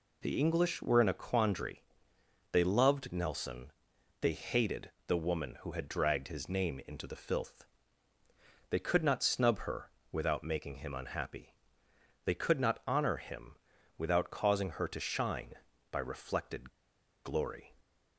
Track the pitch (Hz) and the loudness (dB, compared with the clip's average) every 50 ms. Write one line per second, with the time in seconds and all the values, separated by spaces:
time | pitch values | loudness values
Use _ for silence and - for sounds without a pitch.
0 | _ _ _ _ - - 71 107 147 160 160 165 175 170 - - - - 120 120 | _ _ _ _ -4 -2 0 2 2 2 2 2 0 0 -2 -6 0 4 6 6
1 | 113 95 92 - - - - 117 110 107 98 - - 52 50 - _ _ _ _ | 6 4 2 -2 -4 0 2 2 2 2 0 -2 -4 -8 -8 -12 _ _ _ _
2 | _ _ _ _ _ _ _ _ _ _ - 90 87 92 98 117 131 135 143 139 | _ _ _ _ _ _ _ _ _ _ 2 4 4 4 4 6 6 6 4 2
3 | - - 92 87 85 80 73 - - - 62 62 65 73 _ _ _ _ _ _ | -4 -6 -4 -2 -2 -2 -2 -4 -6 -6 -8 -8 -12 -14 _ _ _ _ _ _
4 | _ _ _ _ - 85 80 - - - - 123 117 90 67 57 50 - _ _ | _ _ _ _ 0 0 0 -2 -8 0 0 2 2 2 -2 -4 -8 -14 _ _
5 | _ - 90 85 80 85 87 82 71 64 58 - - 87 78 85 73 71 - 87 | _ 0 0 2 2 2 0 0 -2 -4 -8 -8 -8 -6 -4 -4 -6 -4 -2 2
6 | 78 76 76 69 67 - - 73 - - 92 95 95 82 69 67 - - 76 73 | 2 2 2 0 -2 -6 -6 -6 -4 -2 -2 0 0 0 -2 -6 -8 -10 -10 -10
7 | - 69 - - - - - - - - - - - _ _ _ _ _ _ _ | -8 -10 -10 -12 -4 -2 0 0 0 -4 -12 -20 -20 _ _ _ _ _ _ _
8 | _ _ _ _ _ _ _ _ - - - _ _ _ - 92 - - - 170 | _ _ _ _ _ _ _ _ -20 -20 -20 _ _ _ -2 -2 0 2 2 2
9 | 160 147 135 - - - - - 127 120 107 - - - 60 55 - - _ _ | 4 2 0 2 0 -2 2 4 4 4 4 2 -2 -6 -6 -6 -8 -14 _ _
10 | _ _ - 80 76 78 76 69 - 80 80 76 - 73 67 69 69 71 69 65 | _ _ -4 -2 0 0 0 0 0 -2 -2 -2 -2 -6 -10 -8 -6 -6 -6 -6
11 | 64 - - 85 67 - - 60 - - _ _ _ _ _ _ _ _ _ _ | -6 -6 -4 -6 -6 -6 -8 -14 -14 -16 _ _ _ _ _ _ _ _ _ _
12 | _ _ _ _ _ 98 87 - - - 165 139 127 113 - - _ - 127 147 | _ _ _ _ _ -2 -2 0 2 2 2 4 4 0 0 0 _ 0 0 2
13 | 151 120 85 71 - - 67 57 57 57 - _ _ _ _ _ _ _ _ - | 2 2 0 -2 -4 -8 -10 -10 -10 -16 -20 _ _ _ _ _ _ _ _ -6
14 | 85 80 87 87 87 - - - - 104 104 98 98 90 82 - 90 82 - 82 | 0 4 4 4 4 0 -4 2 4 4 4 4 2 -2 -2 -2 -4 -2 -2 -6
15 | - - - - 123 110 85 64 57 - - - _ _ _ _ _ _ - 69 | -6 -4 -2 -2 0 0 -2 -4 -6 -10 -16 -20 _ _ _ _ _ _ -4 -4
16 | 65 64 62 - - - 98 85 - - - - 62 - _ _ _ _ _ _ | -2 -4 -8 -10 -6 -2 -2 -2 0 -2 -8 -8 -8 -12 _ _ _ _ _ _
17 | _ _ _ _ _ 69 69 78 73 60 - - - - - - _ _ _ _ | _ _ _ _ _ -2 0 0 0 0 -4 -12 -16 -18 -20 -20 _ _ _ _
18 | _ _ _ | _ _ _